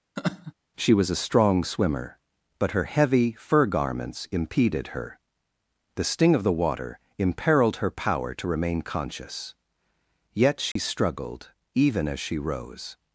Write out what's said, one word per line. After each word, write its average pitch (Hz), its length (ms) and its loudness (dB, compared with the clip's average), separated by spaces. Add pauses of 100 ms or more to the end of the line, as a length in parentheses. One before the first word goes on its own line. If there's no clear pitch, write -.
(760)
She - 160 4
was 95 160 4
a 87 60 2
strong 101 480 4
swimmer, 73 540 -2 (420)
but - 120 0
her 95 120 0
heavy 127 500 2
fur 151 320 2
garments 69 640 -4
impeded 85 560 0
her. - 320 -10 (760)
The 95 80 -2
sting 165 320 4
of 107 80 0
the 98 80 4
water 73 480 -2 (180)
imperiled 113 600 2
her 95 140 -2
power 65 420 -4
to - 140 -8
remain 85 340 0
conscious. - 760 -8 (760)
Yet 131 260 2
she - 200 0
struggled 69 720 -4 (240)
even 120 320 2
as 69 120 -4
she - 180 -4
rose. 67 600 -8 (160)